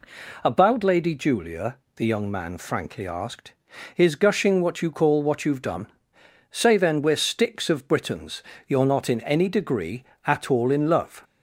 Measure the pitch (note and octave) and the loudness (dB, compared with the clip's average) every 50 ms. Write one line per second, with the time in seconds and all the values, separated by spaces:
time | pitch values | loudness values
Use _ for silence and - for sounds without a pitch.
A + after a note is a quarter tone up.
0 | - - - - - - - - - D3 A#2 - F#3 G#3+ B3+ B3 G3+ F#3+ F#3 F3 | -20 -20 -20 -20 -18 -18 -18 -4 -2 0 4 4 4 4 4 2 2 2 2 2
1 | D#3+ E3+ D#3+ B2+ - D#3 B2+ G2 D#2+ E2 E2 E2 F#2+ A#2 B2+ _ _ _ _ - | 0 -2 -4 0 0 0 0 0 -2 -8 -8 -6 -6 -6 -8 _ _ _ _ -4
2 | A#2 A2+ A2 G#2 G#2 G2+ G2+ F#2+ E2+ E2+ F2+ - - - C#3 G#2 D#2+ - - - | -2 0 0 0 -2 -4 -4 -6 -6 -8 -10 -12 -6 -6 -6 -6 -6 -8 -10 -10
3 | G2+ F2+ E2+ F2 G2 B2 - - _ - _ _ _ _ - - - - - - | -10 -8 -8 -8 -8 -10 -12 -16 _ -20 _ _ _ _ -20 -20 -20 -12 2 2
4 | F3 F3 - - G3+ G3+ G3 - - G3+ G3 F#3 F3 F3 E3 - F3 E3 - - | 2 2 4 4 4 4 4 4 2 2 2 2 0 -2 -2 -4 -6 -6 0 2
5 | D#3+ D3+ D3 D3+ D3 D3 C#3+ - - D3+ C#3 B2+ - G#2+ F2 F2 G#2+ - _ _ | 2 4 4 2 2 0 -2 -2 -2 -4 -4 -2 -4 -6 -6 -6 -10 -12 _ _
6 | _ _ _ _ - - _ _ _ _ - - - A#3 A3 G3+ F#3 E3 D#3 D3+ | _ _ _ _ -20 -20 _ _ _ _ -6 2 4 4 6 6 4 2 2 2
7 | C#3 D#3 D3+ - - - - - A#3 - - - - - E3 C3 - _ D#3+ C3+ | 2 0 0 0 -2 -4 0 -2 -2 -2 -2 -6 -2 -2 -2 -2 0 _ 0 0
8 | - - A2 D#2+ D2 D2 - - _ - - - _ _ C#3 C3 C3+ C3+ C#3 B2+ | 0 -6 -8 -8 -8 -14 -14 -16 _ -20 -20 -20 _ _ 2 2 4 4 2 0
9 | - - B2 A2+ - - D3 D#3+ F#3 F3+ - G#3+ F3 - C#3 G#2 E2 D#2+ G#2+ B2+ | 0 -2 -2 -2 0 -2 0 2 0 2 0 -2 -2 0 -2 -2 -2 -6 -8 -10
10 | _ _ _ _ _ - D3 - - - C#3 A#2+ A#2+ B2+ C#3 D3 D3+ D#3 E3+ C3 | _ _ _ _ _ -2 -2 -2 0 0 0 2 2 2 2 2 2 2 2 0
11 | D#2+ - - - - _ _ _ | 0 -4 -14 -20 -20 _ _ _